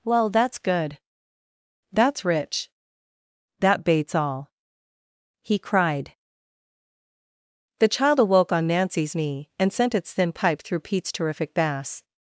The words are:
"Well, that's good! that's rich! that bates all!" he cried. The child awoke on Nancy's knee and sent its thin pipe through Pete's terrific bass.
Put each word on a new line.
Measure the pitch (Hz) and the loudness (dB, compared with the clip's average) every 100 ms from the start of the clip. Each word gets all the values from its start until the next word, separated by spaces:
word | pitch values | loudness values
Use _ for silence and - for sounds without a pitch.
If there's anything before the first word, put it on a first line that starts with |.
"Well, | 226 233 220 | 0 0 2
that's | 214 247 - | 2 0 -2
good! | - 180 156 151 _ _ _ _ _ _ _ _ _ | -2 -2 -2 -8 _ _ _ _ _ _ _ _ _
that's | 190 254 285 | 2 2 0
rich! | 180 160 - - - _ _ _ _ _ _ _ _ _ | -2 -2 -2 -8 -8 _ _ _ _ _ _ _ _ _
that | 190 202 | 0 2
bates | - 160 151 | 2 0 0
all!" | 170 147 135 139 _ _ _ _ _ _ _ _ _ | -2 -2 -6 -12 _ _ _ _ _ _ _ _ _
he | - 208 | -4 -4
cried. | - 196 175 143 139 _ _ _ _ _ _ _ _ _ _ _ _ _ _ _ _ _ | 0 0 2 -2 -8 _ _ _ _ _ _ _ _ _ _ _ _ _ _ _ _ _
The | 220 | 0
child | - 277 285 | 2 2 4
awoke | 208 190 175 | 6 4 4
on | 170 165 | 0 0
Nancy's | 170 185 - 151 | 0 0 -2 -4
knee | 165 151 139 147 - | -4 -4 -6 -12 -2
and | 190 | -2
sent | - 240 | 0 0
its | 208 - | 0 -4
thin | - 175 | -2 -2
pipe | - 180 151 | 0 -2 -2
through | - 170 | -4 -6
Pete's | - 190 - | -4 -6 -4
terrific | - 160 156 151 | -4 -4 -4 -4
bass. | - 160 139 131 - _ _ | -2 -2 -2 -10 -14 _ _